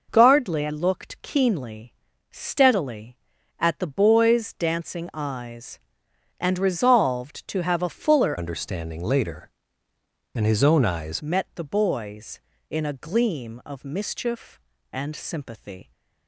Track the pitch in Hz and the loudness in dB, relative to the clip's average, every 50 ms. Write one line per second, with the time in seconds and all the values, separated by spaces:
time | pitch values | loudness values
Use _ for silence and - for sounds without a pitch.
0 | _ - - 214 233 254 277 294 247 196 160 151 147 151 151 151 165 180 185 _ | _ 2 6 8 8 8 8 6 2 0 -2 -2 -2 -4 -4 0 0 0 0 _
1 | - _ - _ - - - 285 262 247 202 147 127 113 110 110 110 120 _ _ | -8 _ -18 _ -16 -4 0 2 2 2 2 0 -4 -8 -10 -12 -14 -18 _ _
2 | _ _ _ _ _ _ - - - - - - 269 262 233 190 147 131 113 107 | _ _ _ _ _ _ -16 -12 -10 -8 2 6 6 6 6 4 -2 -2 -6 -10
3 | 110 120 - _ _ _ _ _ _ _ _ _ - 170 160 _ 190 151 - - | -12 -14 -18 _ _ _ _ _ _ _ _ _ 0 0 0 _ -6 -6 0 2
4 | 202 220 226 226 226 226 233 240 220 - - _ 170 160 165 170 165 - - 170 | 4 6 6 6 4 4 2 2 0 -6 -6 _ -2 -2 -2 -4 -6 -6 -8 -8
5 | 165 175 - 156 147 143 135 123 123 120 120 120 117 - - _ _ _ _ _ | -8 -8 -6 -6 -4 -4 -4 -6 -8 -10 -12 -12 -14 -16 -18 _ _ _ _ _
6 | _ _ _ _ _ _ _ _ - 185 190 175 190 190 180 165 247 254 254 220 | _ _ _ _ _ _ _ _ -2 -2 0 2 0 0 0 2 4 6 6 6
7 | 165 131 127 123 127 147 - - _ - - 190 165 180 175 165 180 170 - - | 4 2 0 -2 -6 -10 -14 -16 _ -6 -4 -2 0 0 0 0 -2 -4 -6 -4
8 | - - 302 285 220 160 139 - 87 82 82 - - - 98 85 82 82 80 82 | 2 2 4 4 4 2 0 -2 -4 -6 -6 -6 -6 -6 -4 -6 -4 -6 -6 -4
9 | 87 101 135 143 107 85 78 78 - _ _ _ _ _ _ _ _ _ _ _ | -2 0 0 0 0 -2 -6 -10 -16 _ _ _ _ _ _ _ _ _ _ _
10 | _ _ _ _ _ _ _ 117 107 110 110 104 135 147 165 156 117 95 87 82 | _ _ _ _ _ _ _ 0 2 2 4 4 4 4 4 4 2 2 0 -2
11 | 78 78 - - 151 147 170 190 190 _ _ - 160 139 - 208 214 190 147 120 | -6 -6 -8 -8 -6 -2 -2 -2 -2 _ _ -10 -8 -4 -2 0 0 0 0 -2
12 | 107 104 104 107 101 - - - _ _ _ _ _ _ - 160 156 151 143 - | -6 -8 -12 -14 -14 -16 -16 -16 _ _ _ _ _ _ -4 -4 -2 -4 -6 -8
13 | - 160 175 226 247 226 170 139 120 113 127 120 - - 143 131 - 139 143 190 | -10 -2 0 2 2 2 -2 -4 -8 -10 -12 -12 -10 -12 -12 -10 -8 -6 -6 -6
14 | 214 - - - - 240 240 - - - - _ _ _ _ _ _ _ - 127 | -6 -6 -8 -6 -6 -6 -6 -6 -12 -20 -20 _ _ _ _ _ _ _ -8 -6
15 | 143 151 147 - - - - 151 139 - 113 - _ 104 95 90 - _ _ _ | -6 -6 -8 -8 -8 -8 -8 -8 -8 -10 -14 -14 _ -14 -14 -14 -16 _ _ _
16 | _ _ _ _ _ | _ _ _ _ _